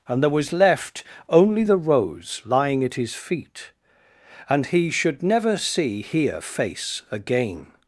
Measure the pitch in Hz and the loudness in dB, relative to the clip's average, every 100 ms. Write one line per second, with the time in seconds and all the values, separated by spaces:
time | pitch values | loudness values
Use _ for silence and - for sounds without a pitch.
0 | - 127 147 151 143 175 190 160 - - | -2 0 2 0 -2 4 4 4 -4 -14
1 | - - - 170 208 214 214 190 156 139 | -18 -20 4 6 6 4 2 2 4 2
2 | 92 69 87 - 104 127 139 135 127 131 | 2 -6 -12 -14 0 2 2 0 -2 -4
3 | 117 - - 165 - - - _ _ _ | -6 -8 -6 -8 -8 -20 -20 _ _ _
4 | _ _ - - - 143 135 175 170 - | _ _ -20 -20 -2 0 2 0 0 0
5 | 165 135 180 226 220 196 - - 139 104 | -2 -2 0 0 0 -2 -4 -2 -2 -4
6 | - 160 135 80 - - 110 73 - - | -4 -2 -2 -4 -8 -4 -4 -6 -10 -12
7 | _ 107 101 123 117 82 71 _ | _ -12 -2 -2 -2 -8 -16 _